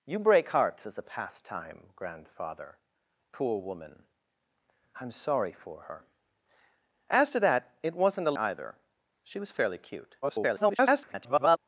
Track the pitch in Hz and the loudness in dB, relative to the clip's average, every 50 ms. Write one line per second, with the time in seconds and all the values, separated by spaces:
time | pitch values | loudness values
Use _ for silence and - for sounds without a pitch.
0 | _ - 160 214 208 214 208 185 156 - - 151 120 87 - - - 107 - 104 | _ -6 -6 0 4 6 6 6 4 4 2 2 2 2 0 -6 -14 -12 -12 -12
1 | - - - 120 104 92 - - _ - 104 90 80 - - 82 85 - _ - | -12 -10 -8 -8 -8 -8 -12 -18 _ -10 -10 -10 -10 -10 -16 -18 -20 -20 _ -12
2 | 98 87 82 80 80 - _ - 90 80 80 - 73 71 - _ _ _ _ _ | -10 -10 -10 -12 -16 -20 _ -10 -10 -10 -8 -12 -14 -18 -18 _ _ _ _ _
3 | _ _ _ _ _ _ - - 143 120 110 101 92 95 95 85 78 76 67 67 | _ _ _ _ _ _ -8 -6 -4 -4 -4 -4 -6 -8 -10 -10 -12 -16 -18 -20
4 | _ _ _ _ _ _ _ _ _ _ _ _ _ _ _ _ _ _ _ - | _ _ _ _ _ _ _ _ _ _ _ _ _ _ _ _ _ _ _ -14
5 | 127 120 110 - - 151 143 127 104 87 80 - - 90 78 78 - - 80 78 | -12 -12 -12 -8 -4 -2 0 0 0 -2 -6 -12 -16 -18 -16 -16 -14 -16 -16 -16
6 | _ _ _ _ _ _ _ _ _ _ _ _ _ _ _ _ _ _ _ _ | _ _ _ _ _ _ _ _ _ _ _ _ _ _ _ _ _ _ _ _
7 | _ _ - 247 285 277 - 247 202 175 131 127 - _ _ _ - 165 165 180 | _ _ 4 4 4 4 2 2 4 4 4 2 0 _ _ _ -6 -6 0 2
8 | 185 196 190 202 175 156 143 - 110 104 90 - 67 55 - _ _ _ _ _ | 2 2 2 2 0 0 0 0 -2 -2 -4 -6 -10 -14 -14 _ _ _ _ _
9 | _ _ _ _ _ - - 202 202 196 - - 123 101 90 87 - - 104 78 | _ _ _ _ _ -14 -10 -10 -10 -8 -2 -2 -2 -2 -2 -6 -12 -12 -14 -14
10 | - _ _ _ - 143 - 220 202 127 107 - 214 208 202 - 262 247 285 277 | -14 _ _ _ -6 -4 -2 -2 -2 -2 0 2 2 2 4 4 4 4 4 2
11 | - - - 98 - - - - - 160 165 - _ | 0 -12 -14 -14 -4 -2 0 2 4 4 4 4 _